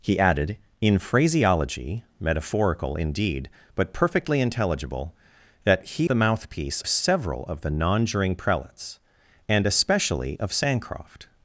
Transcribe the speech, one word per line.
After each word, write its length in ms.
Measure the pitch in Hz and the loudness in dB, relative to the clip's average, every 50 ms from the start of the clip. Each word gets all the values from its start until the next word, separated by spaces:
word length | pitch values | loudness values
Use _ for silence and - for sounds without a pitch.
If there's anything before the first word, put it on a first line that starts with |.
He 180 | - - 98 85 | 0 0 2 4
added, 380 | 95 92 80 71 73 80 107 - _ _ _ _ | 4 4 4 2 0 -4 -4 -10 _ _ _ _
in 160 | 110 107 101 | 2 4 4
phraseology 1040 | 92 - - - 123 156 165 160 160 120 95 92 80 73 67 - - 62 69 92 117 - _ _ _ | 2 2 2 2 2 2 4 2 2 4 4 4 2 0 -4 -4 -8 -8 -8 -8 -8 -10 _ _ _
metaphorical 760 | - 80 80 78 78 - - 104 107 95 82 - - 67 73 | -2 0 0 -2 -2 -2 0 0 2 2 0 -2 -4 -6 -4
indeed, 540 | 82 82 78 73 101 107 98 73 67 67 - - - - _ _ | -2 -2 -2 0 0 -2 -2 -2 -4 -6 -10 -14 -20 -20 _ _
but 180 | - 95 - - | -2 -2 -2 2
perfectly 480 | - 170 175 - 180 - - 147 139 | 0 0 2 2 -2 0 0 0 2
intelligible, 720 | 131 120 - 120 107 90 78 71 73 64 65 64 71 82 - _ _ _ _ _ _ _ _ _ _ | 2 0 0 0 0 0 -2 -2 -4 -8 -8 -8 -8 -8 -12 _ _ _ _ _ _ _ _ _ _
that 220 | 101 95 - - | 2 2 2 2
he 240 | - - - 156 | -10 -4 -2 0
the 80 | - 127 | 2 2
mouthpiece 680 | 117 110 110 110 110 - - - - 73 69 - - - | 2 2 2 0 -2 -4 -10 -8 -6 -6 -4 -6 -6 -4
several 580 | - - - - - 185 180 120 85 65 62 - | -2 -2 0 2 2 0 0 0 -4 -6 -6 -6
of 160 | - 82 78 | -8 -8 -4
the 100 | - 78 | -2 -2
nonjuring 640 | 76 78 80 87 98 110 117 107 - 104 95 92 87 | 0 0 2 2 2 2 0 0 0 0 0 0 -2
prelates, 600 | 85 - - 92 73 65 - _ - - - - _ _ _ _ _ _ _ _ _ _ - | -2 0 0 0 0 -2 -10 _ -16 -16 -16 -16 _ _ _ _ _ _ _ _ _ _ 2
and 180 | 107 104 95 | 2 4 4
especially 760 | 123 - - - - 190 202 - - 85 67 65 67 - - | 4 2 2 2 2 2 0 0 -2 -2 -2 -2 -6 -4 -4
of 120 | 113 98 | -6 -4
Sancroft. 760 | - - 147 143 135 113 - - - - - - - - - _ _ _ | -2 -2 0 0 0 -2 -2 -6 -12 -12 -12 -18 -20 -20 -20 _ _ _